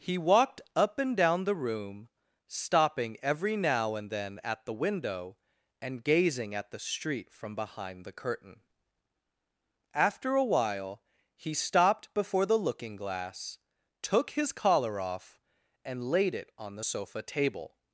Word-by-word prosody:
He 180 Hz, -1 st, -1 dB
walked 195 Hz, +10 st, +5 dB
up 210 Hz, 0 st, +3 dB
and 265 Hz, -2 st, 0 dB
down 175 Hz, -1 st, +4 dB
the 205 Hz, +1 st, +2 dB
room, 110 Hz, -, -5 dB, 0.4 s
stopping 150 Hz, -9 st, +2 dB
every 150 Hz, +10 st, 0 dB
now 120 Hz, -, +2 dB
and 105 Hz, -1 st, -7 dB
then 100 Hz, -1 st, -5 dB
at 110 Hz, 0 st, -5 dB
the -, -, -5 dB
window 105 Hz, -, -3 dB, 0.5 s
and 130 Hz, -2 st, -7 dB
gazing 145 Hz, -, +3 dB
at 100 Hz, 0 st, -5 dB
the -, -, -11 dB
street -, -, -4 dB
from 105 Hz, -1 st, -11 dB
behind 95 Hz, -4 st, -8 dB
the -, -, -11 dB
curtain. -, -, -7 dB, 1.4 s
After 260 Hz, +6 st, +2 dB
a 270 Hz, -, +5 dB
while 100 Hz, -, 0 dB, 0.3 s
he 155 Hz, -2 st, -6 dB
stopped 190 Hz, +7 st, +4 dB
before 195 Hz, -2 st, +1 dB
the 225 Hz, +1 st, +4 dB
looking 115 Hz, -, -4 dB
glass, 95 Hz, -2 st, -6 dB, 0.5 s
took 265 Hz, -, +3 dB
his 295 Hz, -1 st, 0 dB
collar 110 Hz, -, +3 dB
off 90 Hz, 0 st, -7 dB, 0.4 s
and 125 Hz, 0 st, -6 dB
laid 185 Hz, +1 st, +3 dB
it -, -, -8 dB
on 100 Hz, -2 st, -10 dB
the 110 Hz, +1 st, -4 dB
sofa 110 Hz, 0 st, -3 dB
table. 140 Hz, 0 st, -2 dB
130 Hz, 145 wpm, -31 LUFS, -, 1.4 s, walked